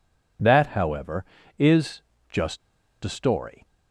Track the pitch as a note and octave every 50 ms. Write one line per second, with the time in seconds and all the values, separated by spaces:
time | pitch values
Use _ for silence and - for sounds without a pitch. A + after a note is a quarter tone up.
0 | _ _ _ _ _ _ _ - G2+ A2 B2+ D3 D3 - - G#2 F2+ D#2 D2 C#2+
1 | C2 - D#2+ F#2+ - _ _ _ _ _ _ - C#3+ D3+ D#3+ E3 C#3+ - - -
2 | _ _ _ _ _ _ - - E2 D2+ - - _ _ _ _ _ _ _ _
3 | - G2 - - - C3+ G#2+ C#2+ B1 A1+ - _ _ _ _ _ _ _